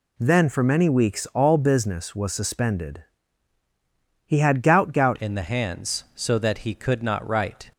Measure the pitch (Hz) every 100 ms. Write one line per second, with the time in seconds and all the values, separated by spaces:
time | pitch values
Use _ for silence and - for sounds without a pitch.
0 | _ _ 120 180 156 139 127 151 175 127
1 | 110 - - 120 143 160 139 135 101 85
2 | - 104 98 - 104 - 120 95 76 71
3 | _ _ _ _ _ _ _ _ _ _
4 | _ _ _ 151 147 135 156 175 196 143
5 | 131 113 107 101 82 123 104 87 98 -
6 | - - - 113 110 101 117 101 - 120
7 | 117 104 - 110 95 - -